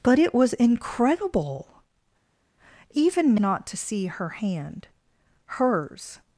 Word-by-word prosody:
But 255 +2 +6
it 330 -2 +4
was 250 0 +4
incredible! 235 - 0 1.1
Even 315 -4 +3
not 195 -2 -1
to 195 - -9
see 195 -1 -4
her 180 -1 -7
hand 190 -1 -7 0.7
hers! 225 - -2
235 Hz, 105 wpm, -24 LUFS, 185-260 Hz, 1.1 s, But